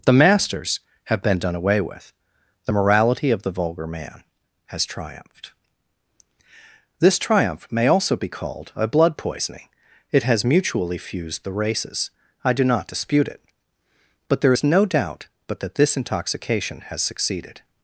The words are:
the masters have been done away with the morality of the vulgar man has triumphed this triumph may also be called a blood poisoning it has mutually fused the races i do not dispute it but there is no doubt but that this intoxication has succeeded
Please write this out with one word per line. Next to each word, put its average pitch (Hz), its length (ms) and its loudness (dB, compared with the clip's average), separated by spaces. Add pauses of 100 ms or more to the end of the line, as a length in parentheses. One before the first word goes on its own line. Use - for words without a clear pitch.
the 131 100 4
masters 156 640 4 (260)
have 107 160 0
been 98 180 2
done 90 140 -2
away 95 260 2
with - 320 -8 (540)
the - 80 -2
morality 107 600 4
of 104 120 0
the 95 80 -2
vulgar 82 360 -4
man 80 360 -10 (440)
has - 180 -6
triumphed - 680 -14 (1500)
this 185 180 6
triumph 123 520 0
may 117 180 2
also 175 260 2
be 95 140 -6
called - 480 -8
a 110 100 0
blood 160 300 2
poisoning - 500 -8 (460)
it 139 100 4
has 117 220 2
mutually 113 560 0
fused 85 460 -8
the 95 80 -6
races - 580 -4 (340)
i 127 80 4
do 127 100 2
not 123 260 2
dispute - 380 0
it - 160 -14 (880)
but - 120 2
there 131 120 4
is 127 140 2
no 175 200 4
doubt 120 440 -4 (180)
but - 140 -8
that - 160 -6
this 147 200 2
intoxication - 840 -4
has 82 200 -10
succeeded - 600 -6 (220)